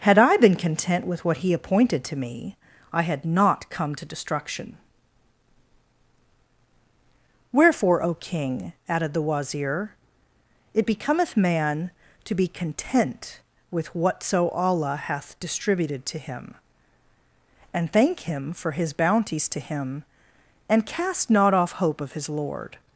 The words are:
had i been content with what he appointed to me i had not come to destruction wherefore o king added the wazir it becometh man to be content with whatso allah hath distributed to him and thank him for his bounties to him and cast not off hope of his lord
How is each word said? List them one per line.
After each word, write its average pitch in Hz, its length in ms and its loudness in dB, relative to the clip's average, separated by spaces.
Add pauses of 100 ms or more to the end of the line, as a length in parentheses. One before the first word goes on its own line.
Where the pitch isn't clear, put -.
had 202 160 6
i 262 200 8
been 202 180 8
content 175 500 -2
with 175 180 -6
what 165 140 0
he 185 160 0
appointed 190 520 2
to - 100 -8
me 131 420 -8 (340)
i 170 120 0
had 156 200 -2
not 175 460 2
come 147 260 -4
to 151 120 -14
destruction - 720 -8 (2750)
wherefore 247 500 6
o 175 120 0
king 156 580 -6 (160)
added 165 240 -2
the 160 100 -2
wazir 147 760 -4 (760)
it 214 140 0
becometh 302 500 0
man 165 560 2 (320)
to - 100 -6
be 180 140 0
content - 920 -2 (280)
with 165 240 -4
whatso 175 540 0
allah 165 480 0
hath - 420 -8
distributed 165 680 -2
to - 120 -8
him - 380 -10 (1160)
and 170 200 -2
thank 277 380 2
him 143 240 -4
for 160 200 -6
his 156 200 -4
bounties 175 560 0
to - 100 -6
him 143 440 -6 (680)
and 220 160 4
cast - 460 -4
not 202 240 6
off 175 160 2
hope 160 300 -2
of 139 120 -10
his 151 160 -8
lord 143 480 -8 (200)